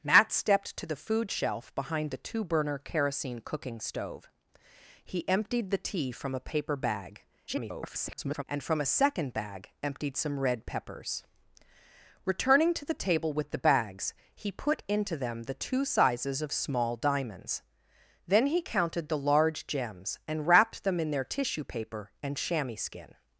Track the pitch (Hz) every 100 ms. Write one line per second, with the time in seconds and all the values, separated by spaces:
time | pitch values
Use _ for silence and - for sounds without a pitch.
0 | 143 175 220 - - 196 - - 160 147
1 | - 220 220 - 127 107 - - 135 156
2 | 151 - - 226 175 160 147 143 - 165
3 | 143 139 131 120 - 151 127 117 - 123
4 | 98 76 - _ _ _ - - - -
5 | - 185 - 190 208 240 190 190 - 185
6 | 131 117 135 131 - 151 147 143 131 107
7 | 90 104 _ _ - - 110 90 - -
8 | - - 139 143 131 143 - 156 139 -
9 | 285 - 139 113 107 98 - _ 147 139
10 | 147 - 147 143 135 120 - 120 - 101
11 | 131 - _ _ _ - - - - -
12 | - - - 185 254 269 330 339 285 -
13 | 202 160 160 147 143 139 156 131 107 95
14 | - - _ - 208 - 294 302 - 208
15 | 202 147 123 117 117 135 - 254 277 -
16 | 139 123 139 135 147 - - 127 120 117
17 | 143 139 127 92 90 - _ _ _ _
18 | _ _ - 202 277 339 339 214 170 175
19 | 151 151 139 147 160 156 - 143 117 92
20 | 92 - - 156 151 175 226 - 196 180
21 | 156 143 131 - 277 - 131 120 110 107
22 | 98 _ 143 147 - 165 131 110 - 90
23 | 80 - _